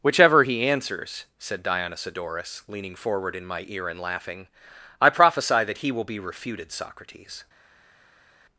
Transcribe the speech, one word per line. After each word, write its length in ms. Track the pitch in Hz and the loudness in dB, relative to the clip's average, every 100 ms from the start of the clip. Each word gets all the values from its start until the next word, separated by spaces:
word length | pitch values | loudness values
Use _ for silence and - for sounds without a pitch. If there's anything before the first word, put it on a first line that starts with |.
Whichever 440 | 143 147 170 151 | 4 8 8 8
he 220 | 131 117 127 | 4 2 0
answers, 600 | 139 - 92 - - - _ | 0 -2 -10 -10 -14 -18 _
said 240 | - 98 | -10 -6
Dionysodorus, 1000 | 95 90 87 85 92 87 85 82 - - - | -2 -2 -4 -8 -10 -8 -6 -8 -8 -14 -12
leaning 280 | 104 98 87 | -10 -10 -8
forward 400 | 117 101 92 90 | -4 -2 -2 -6
in 100 | 90 | -8
my 200 | 87 92 | -8 -8
ear 200 | 98 90 | -8 -8
and 120 | 85 | -6
laughing, 480 | 90 87 - 90 95 _ - - - - | -6 -6 -8 -12 -16 _ -20 -20 -20 4
I 80 | 135 | 4
prophesy 540 | - 170 147 - 120 | 8 6 6 2 2
that 140 | 107 104 | 2 -2
he 140 | 143 | -4
will 140 | 117 110 | -4 -4
be 140 | 104 | -6
refuted, 520 | 92 - 123 104 80 | -8 -10 -10 -10 -10
Socrates. 720 | - - - - - - - - _ _ _ _ _ _ _ _ _ _ | -10 -10 -12 -18 -20 -18 -18 -18 _ _ _ _ _ _ _ _ _ _